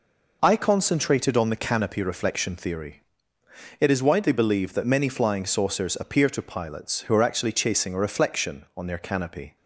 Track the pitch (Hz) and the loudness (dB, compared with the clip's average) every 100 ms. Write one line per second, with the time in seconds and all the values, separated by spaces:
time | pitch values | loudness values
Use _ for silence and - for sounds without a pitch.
0 | _ _ _ _ 165 214 - 202 - 160 | _ _ _ _ 2 4 4 2 2 0
1 | - 139 135 120 113 110 - 117 101 - | 2 2 4 2 2 -2 0 0 0 -2
2 | 92 87 98 - - 87 92 82 76 - | -4 -2 -2 -2 -6 -4 -6 -6 -8 -16
3 | _ _ _ _ _ - - - 143 135 | _ _ _ _ _ -20 -20 0 2 4
4 | 135 180 208 120 110 101 92 - 117 135 | 4 2 2 2 2 2 0 -2 0 0
5 | 139 - 113 101 95 - 98 - 90 - | 0 0 0 0 -2 -2 -2 -2 -4 -4
6 | - 139 139 - - - 82 76 - - | -2 2 2 0 -8 -10 -8 -10 -6 -6
7 | - 107 117 - 113 - 120 104 98 92 | 2 2 4 0 -2 -2 0 0 -2 -2
8 | 101 - 156 - - 71 - - 90 87 | -2 0 0 0 -6 -8 -16 -10 -6 -8
9 | - 95 85 78 71 _ | -4 -4 -4 -8 -16 _